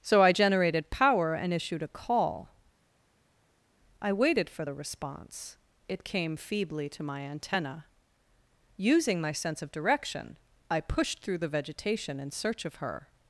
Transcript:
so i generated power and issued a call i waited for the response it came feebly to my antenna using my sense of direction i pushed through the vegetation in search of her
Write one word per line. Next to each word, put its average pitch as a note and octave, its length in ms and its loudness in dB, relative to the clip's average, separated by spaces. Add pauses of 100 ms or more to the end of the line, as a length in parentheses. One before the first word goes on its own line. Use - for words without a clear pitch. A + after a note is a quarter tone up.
so G3+ 220 8
i F#3 80 10
generated F3+ 640 4
power G3+ 420 4
and F3 200 -2
issued E3 300 -4
a D3+ 40 -8
call - 640 -2 (1500)
i G3+ 120 0
waited A#3 380 4
for - 140 -8
the D3 120 -4
response - 800 -10 (320)
it F#3+ 160 -6
came E3 320 -2
feebly D#3 540 -4
to - 140 -10
my C#3 180 -6
antenna D3 640 -4 (920)
using A3 460 2
my D3+ 100 -2
sense D#3 300 -4
of D3+ 80 -10
direction D#3+ 680 -2 (320)
i D#3+ 120 0
pushed - 420 -2
through F#3 160 -4
the E3 100 -2
vegetation D3 720 -4
in C#3 120 -8
search - 340 -4
of D3+ 100 -8
her F#2+ 320 -8 (220)